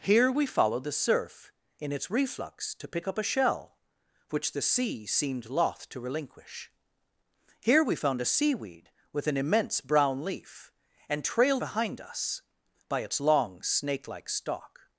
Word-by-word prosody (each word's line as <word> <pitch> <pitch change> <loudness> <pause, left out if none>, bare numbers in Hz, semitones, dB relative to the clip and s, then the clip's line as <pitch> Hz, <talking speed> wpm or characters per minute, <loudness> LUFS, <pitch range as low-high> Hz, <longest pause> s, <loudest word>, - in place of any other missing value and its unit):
Here 235 +6 +6
we 290 +2 +1
followed 120 - +2
the 150 - -4
surf - - 0 0.3
in 145 -1 -5
its 140 +4 -4
reflux 255 +5 -2
to - - -12
pick 170 +2 -5
up 190 +2 -2
a 215 - 0
shell 265 -1 +1 0.6
which - - -1
the - - -3
sea 250 - +2
seemed 130 +1 0
loth 165 +8 0
to 130 - -9
relinquish. 130 +3 -8 0.9
Here 285 +8 +6
we 275 - 0
found 135 -4 0
a 125 - -2
seaweed 200 - +1 0.2
with 145 +1 -3
an 145 -2 +1
immense 160 +11 +2
brown 140 -1 +2
leaf, 190 +2 -8 0.4
and 150 0 -2
trailed 260 +2 +3
behind 225 -1 -3
us - - -3 0.5
by - - -1
its - - -2
long 135 -12 +3
snake 140 +2 0
like - - -10
stalk. - - -5
150 Hz, 160 wpm, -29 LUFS, -, 0.9 s, Here